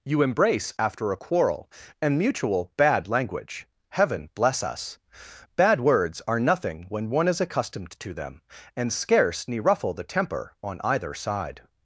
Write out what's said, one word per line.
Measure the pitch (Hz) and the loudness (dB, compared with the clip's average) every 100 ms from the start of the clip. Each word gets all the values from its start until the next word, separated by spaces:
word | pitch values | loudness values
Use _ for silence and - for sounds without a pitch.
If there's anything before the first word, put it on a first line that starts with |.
You | - 147 | 0 2
embrace | 135 123 208 113 - - | 2 4 2 2 -4 -2
after | 110 - 107 | -2 0 -2
a | 95 | -2
quarrel | - 175 123 80 - - - _ | 0 2 2 0 -8 -20 -20 _
and | 151 143 | 0 2
mutual | 220 - 120 92 87 | 0 0 0 0 -2
bad | - 147 113 87 | 2 4 4 0
language. | 120 120 85 - - - _ _ | -2 -2 -8 -10 -16 -16 _ _
Heaven | - 180 92 73 | 0 2 2 -8
bless | - 120 131 | 2 2 2
us! | 80 - - - _ - - - - | -6 -6 -12 -14 _ -20 -20 -20 -6
Bad | - 196 180 | 2 4 6
words | 131 120 85 80 - | 4 4 2 -4 -2
are | 113 | 0
nothing | 127 180 95 80 92 | 2 0 -2 -6 -8
when | 107 110 | -6 -2
one | 135 175 | 0 0
is | 175 | 0
accustomed | 180 139 117 113 85 - | -2 -2 -4 -8 -12 -12
to | 98 | -10
them, | 82 71 69 _ - - | -8 -10 -12 _ -20 -12
and | - 120 | -4 -4
scarce | - - 226 98 - - | -4 2 4 4 -2 -6
ne | 117 | -2
ruffle | 139 202 104 | 0 0 -2
the | 85 | -4
temper | 87 185 185 69 53 _ | -4 -4 -2 -4 -8 _
on | 101 90 | -10 -4
either | 113 131 82 | -2 -2 -4
side. | 71 - 101 78 67 _ _ | -6 -4 -4 -6 -10 _ _